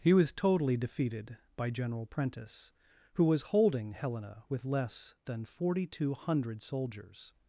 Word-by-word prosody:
He 170 +3 +9
was 175 -6 +7
totally 175 -10 +3
defeated 120 -2 -3 0.2
by 120 0 -2
General 120 -2 -4
Prentiss, 115 -4 -5 0.4
who 175 - +5
was 160 -3 +5
holding 200 - +4
Helena 110 -3 -7
with 135 -3 -4
less 135 -4 -3
than 115 -3 -5
forty 180 - -1
two 145 -3 -2
hundred 125 -8 -1
soldiers. 125 -6 -7
130 Hz, 145 wpm, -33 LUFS, 115-155 Hz, 0.4 s, He